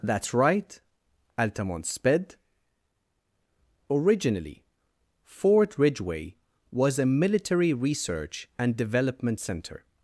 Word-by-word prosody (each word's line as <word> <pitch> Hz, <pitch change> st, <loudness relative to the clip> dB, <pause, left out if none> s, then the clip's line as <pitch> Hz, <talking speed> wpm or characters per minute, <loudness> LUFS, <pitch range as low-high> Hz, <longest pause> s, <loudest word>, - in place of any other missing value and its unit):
"That's -, -, -2 dB
right," 160 Hz, +11 st, +2 dB, 0.6 s
Altamont 100 Hz, -7 st, -3 dB
sped. 155 Hz, -, 0 dB, 1.5 s
"Originally, 140 Hz, -, +1 dB, 0.6 s
Fort 205 Hz, -, +3 dB
Ridgeway 105 Hz, -, 0 dB, 0.4 s
was 135 Hz, +2 st, +1 dB
a 140 Hz, -, +2 dB
military 175 Hz, +4 st, +2 dB
research 120 Hz, -, -4 dB
and 120 Hz, -1 st, 0 dB
development 125 Hz, 0 st, -1 dB
center. 85 Hz, -5 st, -9 dB
130 Hz, 85 wpm, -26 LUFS, 105-160 Hz, 1.5 s, Fort